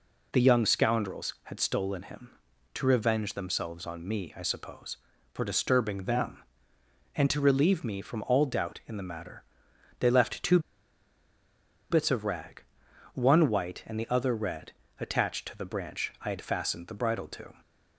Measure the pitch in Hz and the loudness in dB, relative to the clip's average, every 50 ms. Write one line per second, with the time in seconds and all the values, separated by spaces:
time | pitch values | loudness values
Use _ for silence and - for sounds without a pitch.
0 | _ _ _ _ _ _ - 131 123 131 123 120 110 - - - 131 113 117 113 | _ _ _ _ _ _ 2 6 8 8 6 6 4 2 2 2 2 2 2 2
1 | 107 101 85 87 87 - - _ _ - 113 - - - - 107 95 98 98 90 | 0 -2 -6 -8 -10 -10 -12 _ _ -14 -6 -6 -4 -2 0 -2 0 -2 -4 -6
2 | 90 - - - 123 - - _ _ _ _ _ _ _ _ - 135 131 131 120 | -8 -12 -14 -14 -16 -20 -20 _ _ _ _ _ _ _ _ -2 2 4 4 4
3 | 107 120 110 110 107 101 - 104 95 95 - - 92 82 85 85 - 85 85 85 | 4 0 0 0 -2 -4 -4 -6 -6 -4 -4 -4 -4 -6 -6 -8 -8 -8 -8 -6
4 | 85 95 110 104 92 - - - 87 - - 87 - - - - - - - _ | -6 -4 -4 -4 -6 -8 -10 -8 -6 -6 -6 -6 -8 -14 -14 -14 -14 -14 -14 _
5 | _ _ _ _ _ _ _ - 120 101 98 - - - 131 127 113 107 98 98 | _ _ _ _ _ _ _ -4 -4 -2 -2 -2 2 4 2 2 2 0 -4 -4
6 | 95 110 120 120 - - - - - _ _ _ _ _ _ _ _ _ _ _ | -2 -2 0 0 -2 -4 -8 -18 -20 _ _ _ _ _ _ _ _ _ _ _
7 | _ _ _ - 143 139 - 147 139 143 135 135 147 185 196 156 - 113 101 98 | _ _ _ 0 0 0 0 2 4 4 4 6 4 2 2 0 -2 -4 -6 -6
8 | 101 - - 110 - - 123 135 151 135 120 107 87 85 - - _ - 113 101 | -8 -6 -8 -6 0 2 4 4 4 2 0 -2 -2 -2 -6 -12 _ -8 -6 -6
9 | 95 90 85 82 82 - - - _ _ _ _ _ _ _ _ _ _ - _ | -6 -6 -8 -10 -10 -12 -14 -16 _ _ _ _ _ _ _ _ _ _ -6 _
10 | - 123 120 127 117 - - - - - 180 175 - _ _ _ _ _ _ _ | 2 4 6 6 4 4 -2 -8 2 4 4 4 4 _ _ _ _ _ _ _
11 | _ _ _ _ _ _ _ _ _ _ _ _ _ _ _ _ _ _ 165 160 | _ _ _ _ _ _ _ _ _ _ _ _ _ _ _ _ _ _ 0 2
12 | - - 139 110 101 104 90 82 - - - - - _ _ _ _ _ _ - | 2 2 -2 0 0 -4 -4 -4 -8 -14 -18 -20 -20 _ _ _ _ _ _ -20
13 | - - _ - 120 127 147 170 165 123 107 98 87 90 92 - - - 110 110 | -20 -10 _ 2 6 6 8 8 6 6 4 0 0 -2 -8 -10 -10 -6 -4 -4
14 | 113 - 123 127 120 131 120 107 107 92 82 78 - - - _ _ _ _ - | -2 0 0 0 2 0 0 0 -2 -4 -4 -6 -10 -16 -20 _ _ _ _ -12
15 | 127 - - 127 104 95 - - - - - - 98 92 - 98 90 78 76 - | -12 -4 0 0 0 0 -4 -8 -10 -10 -10 -10 -8 -6 -4 -6 -6 -6 -6 -6
16 | - - - _ - 107 101 95 - - 104 90 82 - - 90 85 - 101 107 | -8 -8 -8 _ -6 -6 -6 -6 -4 -4 -4 -2 -2 -4 -6 -6 -8 -10 -6 -2
17 | 120 113 113 107 80 - - - - - - - _ _ _ _ _ _ _ | -2 -2 0 -2 -4 -8 -10 -14 -14 -16 -16 -20 _ _ _ _ _ _ _